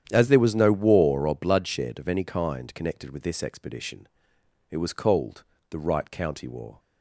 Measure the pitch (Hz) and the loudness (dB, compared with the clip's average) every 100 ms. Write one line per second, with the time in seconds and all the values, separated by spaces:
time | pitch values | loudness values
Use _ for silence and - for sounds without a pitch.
0 | - 110 120 139 117 110 107 101 107 104 | 0 2 6 6 6 4 4 4 6 6
1 | 76 69 76 73 87 95 90 - 62 57 | 6 2 -2 -2 0 0 0 -6 -6 -6
2 | 71 90 90 90 82 65 62 - 82 - | -4 -4 -4 -4 -4 -6 -10 -8 -8 -8
3 | 69 71 87 82 65 - - 60 - 50 | -12 -8 -8 -6 -10 -10 -14 -12 -12 -14
4 | - _ _ _ _ _ _ 80 85 - | -20 _ _ _ _ _ _ -6 -6 0
5 | 113 90 58 - _ _ _ 82 78 76 | 2 2 0 -14 _ _ _ -6 -2 -2
6 | - - 82 71 64 60 55 - _ _ | -4 -6 -6 -6 -12 -12 -14 -18 _ _